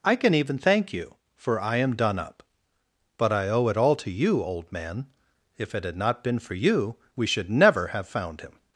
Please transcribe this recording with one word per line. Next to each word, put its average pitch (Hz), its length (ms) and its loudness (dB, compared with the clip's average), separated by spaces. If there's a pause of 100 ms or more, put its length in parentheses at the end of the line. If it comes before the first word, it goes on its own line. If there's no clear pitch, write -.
"I 214 120 4
can 247 180 2
even 143 240 2
thank 196 360 2
you, 87 220 -8 (200)
for 113 240 -2
I 107 180 -2
am 127 180 0
done 110 220 0
up. 80 260 -10 (720)
But 110 140 2
I 101 180 0
owe 117 180 2
it 104 100 0
all 135 200 4
to - 120 -10
you, 131 340 0
old 85 280 -8
man. 87 360 -8 (500)
If - 180 -8
it 95 80 -4
had 87 140 -8
not 110 260 -2
been 120 160 -2
for - 160 -10
you 117 420 0 (180)
we 120 100 0
should 95 240 -4
never 120 400 4
have 98 180 -6
found 82 340 -8
him." - 180 -18 (160)